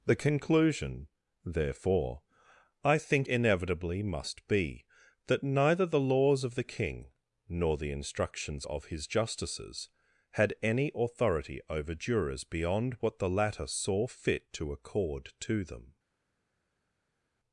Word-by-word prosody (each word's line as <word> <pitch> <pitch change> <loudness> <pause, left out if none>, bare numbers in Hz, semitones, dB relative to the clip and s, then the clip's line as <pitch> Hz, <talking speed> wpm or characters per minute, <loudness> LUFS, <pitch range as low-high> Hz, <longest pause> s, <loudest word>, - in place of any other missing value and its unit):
The - - +6
conclusion, 145 - +2 0.4
therefore, 70 -6 0 0.6
I 145 +2 +7
think, 150 -3 +2
inevitably 95 -7 +2
must 100 -4 -5
be, 75 -12 0 0.4
that - - +3
neither 140 +7 +4
the 155 -4 +3
laws 135 +1 +5
of 120 -2 -3
the 125 - -2
king, 65 - -5 0.4
nor 85 -3 0
the 75 0 -4
instructions 70 +1 -4
of - - -6
his 75 -2 -7
justices, 110 +5 -3 0.4
had - - +3
any 125 +7 +2
authority 120 0 0
over 80 +2 -4
jurors 80 - -1
beyond 100 +10 -1
what 110 - -1
the - - +1
latter 105 +3 0
saw - - 0
fit - - -2
to 75 -3 -5
accord 70 -1 -4
to 110 -3 -1
them. 65 -5 -16
100 Hz, 125 wpm, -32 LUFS, -, 0.6 s, I